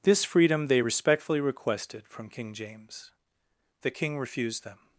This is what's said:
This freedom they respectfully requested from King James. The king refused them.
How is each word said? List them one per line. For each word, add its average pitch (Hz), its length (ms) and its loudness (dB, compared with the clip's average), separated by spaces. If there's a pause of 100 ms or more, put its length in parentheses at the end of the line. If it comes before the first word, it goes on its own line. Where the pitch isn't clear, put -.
This 196 200 4
freedom 156 440 2
they 127 140 6
respectfully 151 600 0
requested 117 640 -4
from 110 220 -14
King 110 240 -12
James. 107 580 -14 (720)
The 127 100 -2
king 147 260 -4
refused 120 460 -6
them. 101 160 -18 (200)